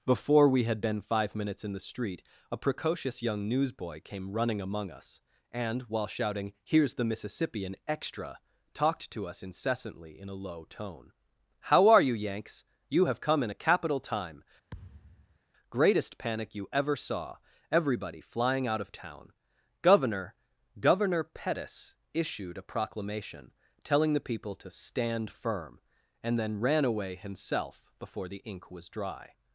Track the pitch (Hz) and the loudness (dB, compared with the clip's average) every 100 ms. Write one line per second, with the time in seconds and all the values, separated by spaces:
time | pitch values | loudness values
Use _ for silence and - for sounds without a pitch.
0 | - 123 - 147 147 131 117 110 110 107 | 2 2 6 8 8 6 2 0 0 -2
1 | - 110 107 107 104 98 104 98 - - | 0 0 0 -2 -4 -4 -6 -6 -8 -4
2 | 110 90 _ _ _ 120 143 - 160 170 | -4 -4 _ _ _ -2 0 0 -2 -2
3 | 135 - 113 104 104 127 135 - 87 78 | -4 -2 -2 -2 0 0 0 -2 -10 -10
4 | - 101 95 104 117 107 95 104 98 65 | -10 -8 -4 -2 0 -2 -2 -4 -6 -10
5 | - - _ _ _ 120 117 120 117 110 | -16 -20 _ _ _ -6 -4 -4 -4 -4
6 | 104 - 107 101 101 _ - 156 143 - | -4 -2 -2 -2 -6 _ 2 4 4 0
7 | 117 113 104 - 165 104 95 95 - 151 | 0 0 -4 -4 -2 -2 -6 -6 -4 -4
8 | - - 76 65 _ _ _ - 151 160 | -6 -8 -10 -10 _ _ _ 0 0 0
9 | - 113 92 85 95 - 131 123 110 80 | -8 -6 -6 -8 -10 -4 -2 -2 -4 -12
10 | 82 76 98 98 95 85 80 - 104 76 | -16 -14 -12 -8 -8 -10 -12 -10 -10 -10
11 | 62 _ _ _ _ _ - 156 202 220 | -18 _ _ _ _ _ 4 8 10 8
12 | 139 117 104 101 - - _ _ _ 156 | 6 0 -2 -4 -8 -16 _ _ _ 2
13 | 160 117 - 151 113 101 - 175 160 139 | 2 2 2 2 2 0 2 4 2 -2
14 | - 107 85 73 _ _ _ - - - | -2 -4 -4 -12 _ _ _ -14 -14 -20
15 | - - _ _ _ _ _ 117 170 190 | -20 -20 _ _ _ _ _ 4 4 4
16 | - - 123 110 110 104 101 135 143 143 | 0 -6 -4 -4 -6 -8 -2 -2 0 -2
17 | - 101 73 - _ _ _ 165 147 113 | -2 -4 -4 -12 _ _ _ 2 2 0
18 | 92 80 - 117 123 135 123 110 101 - | -4 -10 -10 -2 0 0 -2 -2 -6 -10
19 | 82 73 - _ _ _ _ _ 175 190 | -14 -16 -20 _ _ _ _ _ 6 8
20 | 131 98 92 _ _ _ _ 107 135 190 | 6 0 -4 _ _ _ _ 2 4 4
21 | 202 170 156 - 190 135 76 - - _ | 2 0 -4 -6 -4 -4 -6 -12 -14 _
22 | _ 160 165 - 92 90 - 120 107 107 | _ -4 -4 -4 -8 -8 -6 -4 -4 -4
23 | 101 107 - 76 65 _ _ _ - 147 | -4 -6 -8 -14 -18 _ _ _ 2 4
24 | 156 147 - 113 107 98 - - - - | 4 2 0 -4 -4 -8 -8 -8 -6 -2
25 | 117 117 110 - 117 98 76 - _ _ | -2 -2 -4 -4 -4 -2 -6 -16 _ _
26 | _ _ 117 117 110 107 123 156 135 107 | _ _ -2 0 0 0 0 2 2 0
27 | 95 90 98 98 - 127 73 - - _ | -4 -6 -8 -8 -4 -4 -4 -12 -20 _
28 | 104 107 92 98 - 95 - 90 82 110 | -10 -8 -8 -8 -8 -10 -10 -14 -10 -6
29 | 98 73 - _ _ | -6 -6 -14 _ _